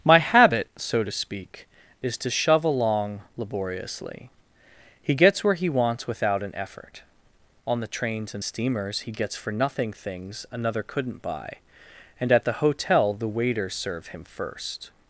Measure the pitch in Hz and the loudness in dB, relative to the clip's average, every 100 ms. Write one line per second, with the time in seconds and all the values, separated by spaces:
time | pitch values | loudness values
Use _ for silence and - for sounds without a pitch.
0 | 165 165 160 240 226 113 - - - 117 | 8 6 8 8 8 6 -4 -10 -2 -2
1 | 104 - - 101 90 - - - - _ | -2 -6 -8 -8 -10 -18 -20 -20 -20 _
2 | 127 - 127 - - 156 160 135 113 107 | -8 -4 -4 0 4 4 4 2 2 2
3 | 104 104 - - 107 101 95 92 - - | -2 -8 -12 -10 -6 -4 -4 -6 -8 -10
4 | 50 50 123 _ _ _ - - - _ | -10 -12 -16 _ _ _ -20 -20 -20 _
5 | - 139 185 - 208 175 180 135 117 117 | -2 6 6 6 0 2 0 2 2 0
6 | - 113 107 98 101 - 98 - - - | -6 -2 0 0 -2 -6 -8 -10 -18 -20
7 | - _ _ _ _ _ - 120 113 - | -20 _ _ _ _ _ -2 -2 -2 -4
8 | 117 110 107 104 - - 123 117 98 104 | -4 -4 -6 -8 -8 -2 0 0 -4 -6
9 | - 110 104 - - 107 139 - 113 104 | -8 -4 -4 -4 -6 -2 -2 0 -4 -4
10 | 101 90 92 104 - 123 117 110 - - | -10 -8 -10 -12 -10 -4 -2 -2 -4 -4
11 | 127 92 90 78 55 - _ - - - | -6 -6 -8 -8 -10 -14 _ -20 -20 -20
12 | - - 127 120 - 113 151 143 - 175 | -20 -6 4 4 4 2 0 0 2 4
13 | 104 104 113 110 123 110 95 - 101 85 | 4 0 -4 0 0 -2 -4 -6 -6 -6
14 | - 87 - - 85 - - - - _ | -10 -14 -14 -8 -8 -8 -12 -12 -16 _